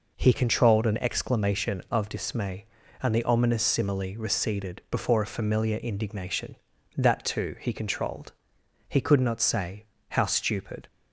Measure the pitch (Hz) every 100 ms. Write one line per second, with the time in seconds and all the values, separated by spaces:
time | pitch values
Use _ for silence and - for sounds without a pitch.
0 | _ - 131 - 120 - 120 110 113 107
1 | 123 - - 117 101 101 - 95 - 117
2 | 101 139 - 117 98 92 - _ - -
3 | 127 113 - 117 120 117 - - 101 98
4 | 95 107 110 - 120 101 98 90 _ -
5 | - 110 101 - 107 110 110 110 117 101
6 | 107 101 90 - - - _ _ _ -
7 | 123 - - - 90 - - - 107 -
8 | 113 - 147 _ _ _ _ _ _ 139
9 | - 143 123 113 - 107 90 101 - _
10 | _ - 104 - - 101 - - - _
11 | _